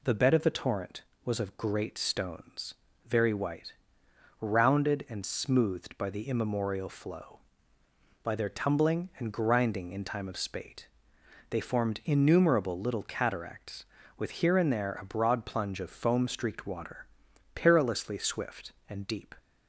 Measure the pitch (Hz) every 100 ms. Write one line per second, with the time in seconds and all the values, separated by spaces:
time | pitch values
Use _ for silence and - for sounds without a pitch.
0 | - 104 127 156 156 - 135 101 90 -
1 | _ _ - 117 98 - 110 104 110 -
2 | - - 92 82 - - - - _ _
3 | - 117 117 104 92 85 - - _ _
4 | _ _ - _ 110 113 117 147 147 143
5 | - 107 - - - 127 107 90 - -
6 | 98 101 127 120 107 104 98 98 92 -
7 | 98 82 - - _ _ _ _ _ _
8 | _ _ - 110 104 - 143 143 156 165
9 | 180 - 113 107 110 120 120 101 90 98
10 | 98 104 95 90 - - - - - _
11 | _ _ - - _ 113 - 123 113 104
12 | - 143 143 175 180 117 92 90 117 113
13 | - - 123 95 85 - - - - -
14 | - - 107 - 165 185 165 113 98 -
15 | 98 110 113 123 - 117 101 95 87 -
16 | 120 123 123 - 117 - - 87 82 -
17 | - - _ _ _ - 170 170 127 104
18 | - 101 - - - - - _ - 101
19 | 98 107 - - _ _